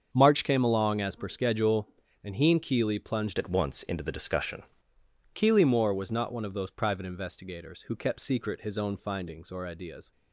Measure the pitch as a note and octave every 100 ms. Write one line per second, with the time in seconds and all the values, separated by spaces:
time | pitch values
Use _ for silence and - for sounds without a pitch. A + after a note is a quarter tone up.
0 | _ B2+ C#3 C#3+ - C3 B2 A2+ G#2+ G#2
1 | G2 - G2 - B2 A2 A2 A2 G2+ _
2 | _ _ G#2 G2 D3+ E3 - B2+ A2 G#2
3 | - A2 G#2+ - F#2 F#2 D2 - - E2+
4 | C#2+ C#2+ - D#2 - - - _ _ _
5 | _ _ _ - G#3+ A3 D3+ A#2+ A2 G2
6 | G2 A2+ G#2+ A#2 G#2 G2 F#2+ - G#2+ F#2+
7 | F#2 F#2 F#2 - F#2+ F2 D#2+ D#2 - A#2
8 | C3+ - - B2+ G#2+ F#2+ A2 G2+ G#2 G2+
9 | - G2 F2 D#2+ D#2+ F#2 F2+ E2 F2 D2
10 | - _ _